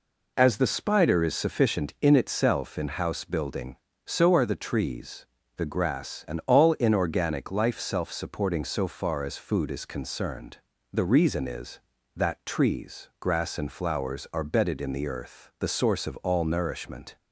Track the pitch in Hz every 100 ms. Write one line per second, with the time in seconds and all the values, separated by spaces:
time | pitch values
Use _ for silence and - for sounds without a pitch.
0 | _ _ _ - 127 107 131 - - 208
1 | 156 90 82 - 95 - 135 - 73 _
2 | 143 143 - - 131 78 65 - 73 73
3 | 85 80 - 82 73 71 65 69 _ _
4 | - - 170 170 110 104 - 117 80 58
5 | 53 - _ _ _ - 80 90 85 67
6 | - - - 80 - 131 165 160 117 104
7 | 87 90 82 73 - 98 117 - - 95
8 | 85 - 85 - 98 85 73 - 95 -
9 | 90 76 71 - - 104 71 69 - 76
10 | 67 - 90 62 60 - _ _ _ 101
11 | 90 135 170 85 65 60 62 - _ _
12 | _ - 87 - - - 156 65 52 -
13 | - _ 90 82 85 - 73 - 87 78
14 | 65 67 - 80 73 117 92 69 69 67
15 | 71 64 60 - - _ 90 - 120 98
16 | - - 92 90 80 85 85 69 - 65
17 | - - _